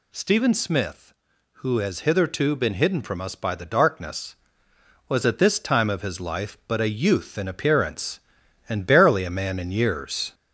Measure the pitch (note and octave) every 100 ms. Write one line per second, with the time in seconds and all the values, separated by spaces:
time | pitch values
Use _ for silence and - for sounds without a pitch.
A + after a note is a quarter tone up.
0 | _ - - G#3+ B3+ A3+ - D#3 F2 -
1 | _ _ _ _ _ _ C3 A#2+ G2+ F2+
2 | D3 F3 E3+ - C#3+ C#3+ A#2+ F#2+ E3 F#3
3 | - F2+ F#2 - F#2 F2 E2+ A2+ D3+ -
4 | D#2 - - - _ _ _ _ _ _
5 | _ C3 A#2 - G3+ - - B2+ G#2+ G2
6 | G2+ F2+ F2 E2+ G#2 - - A2 A2 G#2+
7 | F3 D#3+ - - F#2+ F#2 D3 D3 E2 D2+
8 | - - _ _ _ _ - G#2+ F#2 D3
9 | F#3+ G2+ F2+ F#2 F#2+ F#2+ F2 G2+ A#2 D#2
10 | C2+ - - _ _